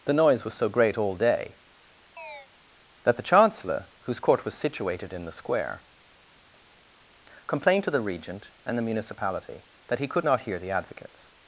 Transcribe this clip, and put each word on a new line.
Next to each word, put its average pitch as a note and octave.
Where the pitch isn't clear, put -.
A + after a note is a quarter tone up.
The C#3+
noise D3
was A2
so A2+
great A2
all G2
day, G#2+
that A#2+
the -
chancellor, F3+
whose -
court -
was G#2
situated F#2+
in F2
the E2
square, C#2+
complained F#3
to F#3
the C#3
regent F#2
and A#2
the A#2
municipality, G#2+
that B2
he C#3
could D#3
not C3+
hear F#2+
the F#2
advocates. -